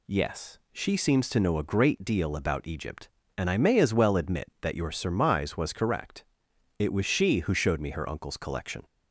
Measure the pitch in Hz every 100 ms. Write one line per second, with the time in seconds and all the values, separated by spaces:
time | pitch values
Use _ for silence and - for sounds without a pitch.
0 | - 98 - - - - _ - - 196
1 | - 135 127 117 92 78 73 104 139 -
2 | 95 107 78 76 71 71 80 78 - -
3 | - _ _ - 90 95 170 247 139 110
4 | 110 95 76 85 - _ 82 - 82 -
5 | 92 90 156 85 73 - 80 - 113 87
6 | - - _ _ _ _ _ _ 104 98
7 | 95 - 196 107 80 92 101 78 73 76
8 | - 76 71 - - 65 - - - _
9 | _